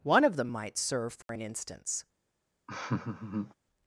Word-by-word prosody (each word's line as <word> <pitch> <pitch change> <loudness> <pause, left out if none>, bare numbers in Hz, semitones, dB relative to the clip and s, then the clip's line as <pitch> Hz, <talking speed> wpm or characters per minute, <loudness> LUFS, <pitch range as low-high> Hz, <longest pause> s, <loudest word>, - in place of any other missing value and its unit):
One 260 - +9
of 290 - +7
them 125 -3 0
might 110 -4 -4
serve 120 -3 +1
for 115 - -10
an 115 -1 -6
instance). 110 +1 -3
115 Hz, 125 wpm, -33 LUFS, 110-130 Hz, -, One